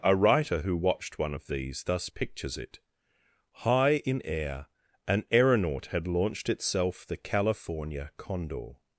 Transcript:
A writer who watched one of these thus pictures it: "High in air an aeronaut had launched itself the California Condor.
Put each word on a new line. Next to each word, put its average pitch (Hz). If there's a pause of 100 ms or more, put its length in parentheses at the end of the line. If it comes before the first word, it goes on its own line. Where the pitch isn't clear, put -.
A 95
writer 101
who 92
watched -
one 76
of 69
these 69
thus 90
pictures -
it: - (840)
"High 135
in 131
air 71 (400)
an 101
aeronaut 113
had 85
launched 90
itself -
the 85
California 78
Condor. 73 (260)